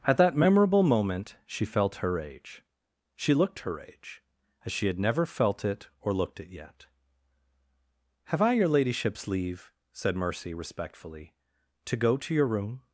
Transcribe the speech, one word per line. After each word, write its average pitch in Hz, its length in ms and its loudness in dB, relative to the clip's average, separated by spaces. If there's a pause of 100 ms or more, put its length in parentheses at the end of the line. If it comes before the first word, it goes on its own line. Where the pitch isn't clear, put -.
At 135 120 4
that 175 180 4
memorable 196 460 6
moment 104 640 2
she - 180 -6
felt 101 320 0
her 90 240 -2
age, 73 440 -14 (520)
she - 200 0
looked - 240 0
her 82 200 -8
age, - 440 -20 (420)
as 92 60 -6
she - 160 -2
had 92 120 -2
never 117 280 0
felt - 360 0
it 101 260 -6 (100)
or 101 140 -2
looked 92 260 -4
it 87 100 -14
yet. 78 380 -18 (1400)
"Have 160 160 -2
I 226 120 4
your 214 140 4
ladyship's 131 600 0
leave," 90 440 -4 (200)
said 95 240 -2
Mercy, 87 380 -4
respectfully, 80 840 -12 (500)
"to - 100 -4
go 117 220 2
to - 160 -6
your 147 140 2
room?" 113 480 -4